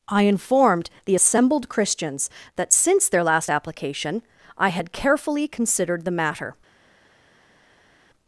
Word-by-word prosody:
I 205 0 +2
informed 205 -1 +2 0.2
the 195 - +1
assembled 245 +8 +4
Christians 165 - -2 0.3
that - - -1
since 385 +3 +5
their 180 -3 +1
last 160 -1 0
application 150 +5 -5 0.4
I 195 +1 +2
had 175 -1 -7
carefully 295 +2 -1
considered 185 - -2
the 185 - -4
matter. 160 -4 -4
195 Hz, 115 wpm, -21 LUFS, 170-245 Hz, 0.4 s, since